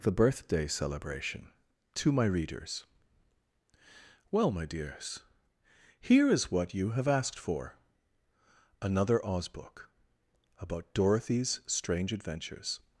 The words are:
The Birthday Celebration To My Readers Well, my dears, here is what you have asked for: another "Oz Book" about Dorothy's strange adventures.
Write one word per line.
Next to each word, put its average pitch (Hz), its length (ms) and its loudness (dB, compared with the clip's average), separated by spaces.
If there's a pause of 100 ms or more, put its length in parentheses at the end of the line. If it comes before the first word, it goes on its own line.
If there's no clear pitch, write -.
The 110 80 2
Birthday 92 540 2
Celebration 71 880 -6 (400)
To - 180 2
My 127 140 2
Readers 80 640 -2 (1400)
Well, 208 180 4
my 87 160 -2
dears, 76 560 -8 (800)
here 277 280 6
is 214 220 2
what 90 240 0
you 98 200 0
have 127 140 0
asked 139 300 0
for: 71 400 -6 (1040)
another 98 420 2
"Oz 92 240 -2
Book" - 440 -16 (680)
about 85 360 -8
Dorothy's 113 720 2
strange 92 460 0
adventures. - 640 -8 (220)